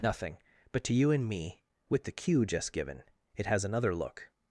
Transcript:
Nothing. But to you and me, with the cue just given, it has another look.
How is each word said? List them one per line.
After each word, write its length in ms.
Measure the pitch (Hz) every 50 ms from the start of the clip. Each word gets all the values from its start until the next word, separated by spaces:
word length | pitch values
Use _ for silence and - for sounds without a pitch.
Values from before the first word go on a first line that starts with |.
Nothing. 360 | - 110 - - - 82 78 - _ _ _ _ _ -
But 120 | - 127 -
to 80 | - 113
you 180 | 123 139 147
and 160 | 151 139 123
me, 360 | 113 104 90 78 87 - _ _ _ _ _ _ _
with 160 | 139 131 -
the 60 | -
cue 340 | - - - - 175 135 110
just 280 | 95 85 85 - - -
given, 300 | 82 73 67 69 65 - _ _ _ _ _ _
it 100 | - 101
has 180 | - 110 101 98
another 300 | 95 107 120 123 - 87
look. 380 | 85 80 - - - - - _ _ _ _